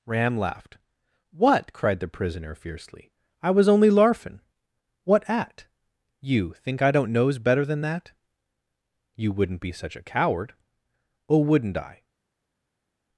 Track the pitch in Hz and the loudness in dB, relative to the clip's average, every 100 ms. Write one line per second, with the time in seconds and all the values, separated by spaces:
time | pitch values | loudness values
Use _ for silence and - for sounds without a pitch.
0 | - 113 120 117 92 - - - _ _ | -4 -2 0 0 -4 -6 -16 -20 _ _
1 | _ _ _ 156 247 269 - - 113 95 | _ _ _ 0 2 2 -2 -4 -2 -2
2 | 90 - 92 85 78 80 82 78 - - | -6 -6 -6 -6 -12 -14 -14 -14 -16 -20
3 | _ _ _ _ 170 196 196 208 214 202 | _ _ _ _ 0 4 6 6 6 6
4 | 220 233 - - _ _ _ _ _ _ | 4 2 -8 -18 _ _ _ _ _ _
5 | - 208 - 226 - - - _ _ _ | 0 0 0 -6 -6 -14 -20 _ _ _
6 | _ _ 135 123 92 - - 131 135 143 | _ _ -2 0 0 -6 -8 0 2 2
7 | 113 117 131 135 117 131 143 151 151 170 | 0 0 0 0 0 0 0 -4 -4 -8
8 | - _ _ _ _ _ _ _ _ _ | -12 _ _ _ _ _ _ _ _ _
9 | _ - 107 101 92 87 92 85 80 - | _ -6 -4 -2 -2 -2 -10 -10 -14 -14
10 | - 120 165 87 101 _ _ _ _ _ | -8 -4 -2 -4 -8 _ _ _ _ _
11 | _ _ _ 156 147 151 110 87 69 - | _ _ _ 0 4 2 0 -6 -10 -20
12 | _ _ _ _ _ _ _ _ _ _ | _ _ _ _ _ _ _ _ _ _
13 | _ | _